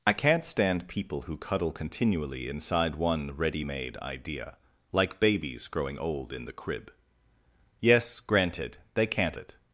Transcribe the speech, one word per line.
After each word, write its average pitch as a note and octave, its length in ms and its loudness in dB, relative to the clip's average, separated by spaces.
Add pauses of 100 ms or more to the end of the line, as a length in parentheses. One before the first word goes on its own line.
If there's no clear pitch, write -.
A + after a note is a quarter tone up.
I G#2 80 4
can't D#3+ 300 4
stand F#2 440 2
people D2+ 360 -4
who D#2 140 -6
cuddle F2 340 -2
continually D2+ 800 -2
inside D#2+ 460 0
one D#2 400 0
ready D#2 280 -2
made C2+ 360 -6
idea C2+ 580 -10 (380)
like F#2+ 260 2
babies D#2+ 480 2
growing C#2 320 -4
old C#2+ 340 -2
in B1 120 -8
the A#1+ 80 -12
crib. - 380 -8 (920)
Yes A#2 400 6
granted F2 560 2 (180)
they A2+ 120 4
can't D#2+ 300 0
it. - 180 -14 (180)